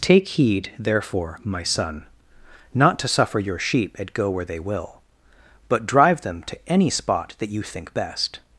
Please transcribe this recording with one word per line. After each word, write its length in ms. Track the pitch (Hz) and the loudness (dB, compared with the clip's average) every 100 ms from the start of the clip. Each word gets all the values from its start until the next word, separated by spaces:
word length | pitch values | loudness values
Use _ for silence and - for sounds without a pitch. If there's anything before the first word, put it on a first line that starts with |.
Take 280 | - 139 - | 6 4 6
heed, 420 | - 123 98 - - | 2 2 2 -4 -6
therefore, 600 | 110 107 - 95 82 82 | 0 0 0 -6 -6 -8
my 200 | 104 92 | -8 -6
son, 420 | 85 - 82 76 - _ _ - - - - | -4 -4 -4 -8 -16 _ _ -20 -20 -20 -6
not 240 | 120 151 180 | 4 4 2
to 80 | 135 | -2
suffer 320 | - 120 110 | 0 0 0
your 200 | 101 87 | -4 -4
sheep 360 | - 135 95 - | -2 0 -2 -6
at 140 | 95 | -10
go 160 | - 101 | -2 -2
where 160 | 92 | -2
they 140 | 87 82 | -6 -8
will, 420 | 90 101 - - _ _ _ _ _ _ _ | -6 -6 -6 -16 _ _ _ _ _ _ _
but 160 | 120 | -2
drive 360 | 110 139 160 170 | 2 6 6 4
them 220 | 104 87 - | -4 -8 -12
to 100 | - - | -16 0
any 220 | 180 175 | 2 4
spot 460 | - - 90 82 - | 2 0 -2 -2 -8
that 100 | 107 | -6
you 120 | 104 | -6
think 340 | 98 92 82 | -8 -12 -8
best." 460 | 127 87 - - - _ | -8 -6 -6 -8 -8 _